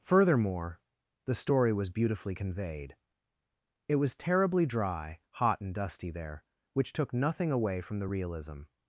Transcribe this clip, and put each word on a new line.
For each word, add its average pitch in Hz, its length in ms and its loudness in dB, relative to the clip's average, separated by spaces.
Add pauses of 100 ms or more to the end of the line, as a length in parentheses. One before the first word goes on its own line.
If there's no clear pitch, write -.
Furthermore, 107 800 4 (440)
the 127 100 0
story 127 360 2
was 101 200 0
beautifully 107 440 -2
conveyed. 87 640 -6 (920)
It 147 80 2
was 139 180 0
terribly 180 500 2
dry, 92 540 -2 (120)
hot 113 280 2
and 98 140 -4
dusty 92 380 -4
there, 80 320 -8 (300)
which 135 200 -2
took - 200 -2
nothing 156 380 -2
away 104 300 0
from 104 180 -6
the 98 80 -4
realism. 85 580 -6 (260)